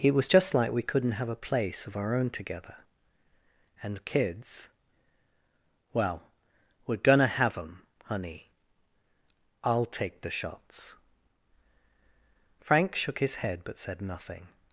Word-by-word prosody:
It 140 Hz, 0 st, +6 dB
was 135 Hz, -1 st, +3 dB
just 185 Hz, +3 st, +7 dB
like 120 Hz, -2 st, +4 dB
we 120 Hz, -, 0 dB
couldn't 120 Hz, -2 st, 0 dB
have 125 Hz, -2 st, -3 dB
a 115 Hz, -, -3 dB
place 115 Hz, -4 st, -2 dB
of 100 Hz, -, -11 dB
our 105 Hz, +4 st, -1 dB
own 125 Hz, -1 st, +1 dB
together, -, -, -9 dB, 1.1 s
and 100 Hz, -1 st, -8 dB
kids. -, -, -2 dB, 1.2 s
Well, -, -, 0 dB, 0.6 s
we're 115 Hz, -, 0 dB
gonna 135 Hz, +5 st, +7 dB
have 120 Hz, -6 st, +1 dB
'em, 85 Hz, +2 st, -12 dB, 0.2 s
honey. 90 Hz, -6 st, -7 dB, 1.2 s
I'll 120 Hz, 0 st, +3 dB
take 120 Hz, -, -5 dB
the -, -, -7 dB
shots." -, -, -7 dB, 1.7 s
Frank 170 Hz, +6 st, +4 dB
shook -, -, -1 dB
his 135 Hz, -1 st, 0 dB
head 90 Hz, -1 st, -4 dB
but -, -, -10 dB
said 95 Hz, -, -7 dB
nothing. 90 Hz, -1 st, -10 dB
115 Hz, 130 wpm, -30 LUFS, 100-135 Hz, 1.7 s, just